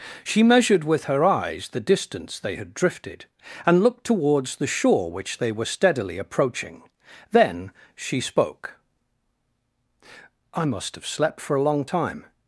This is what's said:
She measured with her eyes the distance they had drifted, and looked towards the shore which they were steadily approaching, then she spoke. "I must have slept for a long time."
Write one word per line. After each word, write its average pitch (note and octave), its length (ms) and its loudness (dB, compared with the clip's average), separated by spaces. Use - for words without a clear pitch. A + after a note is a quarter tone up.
She - 180 0
measured A#3 420 6
with D3+ 220 0
her C#3+ 180 2
eyes F#2+ 460 0
the A2+ 180 -6
distance - 520 -2
they G2 160 -6
had F#2+ 180 -12
drifted, - 520 -4
and F3 160 6
looked B3 200 2
towards D3 520 0
the D3 120 -4
shore A#2+ 440 0
which F#2+ 260 -8
they A#2+ 140 -2
were G#2+ 140 -4
steadily A2+ 520 0
approaching, G2+ 720 -4
then F#2+ 420 2
she - 240 -4
spoke. - 600 -2
"I E3 100 -2
must G#2+ 300 -6
have F2 100 -18
slept - 340 -4
for - 160 -4
a C3+ 80 0
long D3 220 0
time." B2+ 440 -4